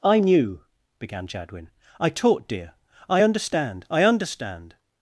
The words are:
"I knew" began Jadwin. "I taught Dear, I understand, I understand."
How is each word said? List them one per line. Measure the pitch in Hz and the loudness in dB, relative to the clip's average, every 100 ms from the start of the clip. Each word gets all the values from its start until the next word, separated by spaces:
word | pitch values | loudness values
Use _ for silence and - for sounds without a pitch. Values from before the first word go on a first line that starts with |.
"I | 196 214 | 4 4
knew" | 190 180 113 90 _ _ _ _ | 6 4 4 -6 _ _ _ _
began | 107 98 92 | -12 -12 -10
Jadwin. | 95 85 90 80 _ _ _ | -12 -12 -16 -18 _ _ _
"I | - | -4
taught | 233 240 202 - | 2 0 0 -4
Dear, | 101 85 _ _ _ - | -10 -10 _ _ _ -2
I | 185 | 2
understand, | 214 214 - 165 135 92 - | 2 0 -4 -4 -4 -10 -4
I | 156 | 2
understand." | 202 233 185 - 107 87 82 _ _ _ | 2 2 -4 -8 -10 -12 -16 _ _ _